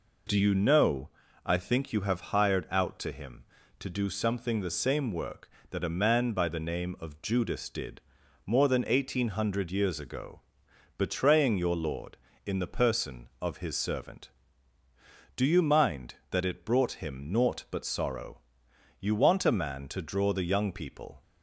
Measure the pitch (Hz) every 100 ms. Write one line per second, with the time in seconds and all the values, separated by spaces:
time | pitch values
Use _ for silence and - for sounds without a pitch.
0 | _ _ - 101 101 95 110 151 110 69
1 | 69 _ _ - - 90 - 127 139 107
2 | 98 90 - 101 101 95 87 95 92 -
3 | 80 69 69 60 - _ _ _ 98 87
4 | 101 - 117 120 - 113 92 - 131 147
5 | 131 85 65 - - - - 90 82 85
6 | 107 120 123 95 87 80 80 87 90 90
7 | 82 73 - 120 101 73 - 78 60 58
8 | _ _ _ _ - 120 139 127 117 131
9 | 135 131 120 98 107 98 90 98 98 78
10 | 69 65 50 - _ _ _ - _ -
11 | 196 - 139 156 139 98 87 85 80 65
12 | 55 - _ _ - 95 90 - 123 107
13 | 73 64 58 _ 87 76 85 73 - 71
14 | 62 55 - _ _ _ _ _ _ _
15 | - - - - 135 175 156 151 127 71
16 | 64 - _ 92 90 87 - 123 123 -
17 | 80 65 71 107 123 - - 87 - -
18 | 76 62 57 57 _ _ _ _ _ _
19 | 101 107 147 185 170 107 76 67 69 98
20 | 80 98 101 95 87 98 104 - 76 -
21 | 53 - _ _